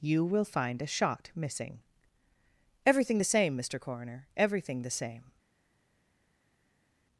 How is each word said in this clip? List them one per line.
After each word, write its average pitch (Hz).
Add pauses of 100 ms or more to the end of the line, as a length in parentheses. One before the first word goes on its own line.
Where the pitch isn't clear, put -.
You 160
will 202
find 123
a 147
shot 143
missing. 135 (1040)
Everything 262
the 196
same, 185
Mister 123
Coroner; 120
everything 180
the 123
same!" 117 (1900)